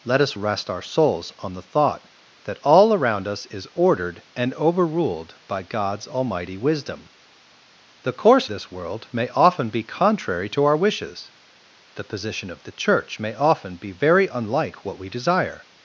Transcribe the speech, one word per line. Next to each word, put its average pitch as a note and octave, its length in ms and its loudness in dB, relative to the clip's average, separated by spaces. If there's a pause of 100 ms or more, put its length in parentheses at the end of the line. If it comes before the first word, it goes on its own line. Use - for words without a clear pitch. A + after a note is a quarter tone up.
Let B2+ 180 2
us C3+ 160 0
rest G#2 340 -4
our F2+ 120 -6
souls A2 580 0
on F#2+ 140 -8
the F#2 80 -12
thought, C3 460 -2 (380)
that G#2 180 -8
all G3 300 8
around A2+ 340 0
us G#2 200 -6
is G2 280 -12
ordered F#2 480 0 (120)
and B2 180 -2
overruled D#3 840 0 (120)
by G2 140 -4
God's G2+ 460 -4
almighty F#2+ 480 -4
wisdom. A#2 540 -4 (920)
The B2 100 -4
course B3 360 6
this G2+ 240 -10
world F2+ 400 -8
may A#2 160 -2
often C#3 420 4
be A2+ 140 -2
contrary G#2+ 640 0
to C#3+ 140 2
our D3 120 4
wishes. D#3+ 540 -4 (640)
The G#2 100 -10
position G2 460 -8
of E2+ 140 -14
the - 80 -14
Church - 480 0
may A2 160 -6
often B2 400 0
be G2 160 -12
very D#3+ 360 2
unlike A#2+ 560 -4
what F2+ 140 -8
we F#2+ 100 -10
desire. B2 580 -2 (200)